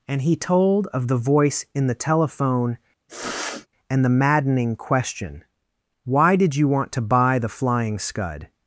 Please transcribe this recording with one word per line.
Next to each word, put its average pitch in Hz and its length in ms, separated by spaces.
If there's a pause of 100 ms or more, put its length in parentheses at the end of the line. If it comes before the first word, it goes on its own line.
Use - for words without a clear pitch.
And 139 160
he 160 120
told 190 520
of 127 200
the 127 100
voice 143 560
in 139 140
the 123 80
telephone, 131 800 (1120)
and 131 140
the 123 120
maddening 135 600
question: 104 680 (600)
"Why 151 320
did 180 180
you 143 140
want 135 240
to 127 100
buy 127 380
the 113 80
Flying 117 500
Scud?" 82 500 (200)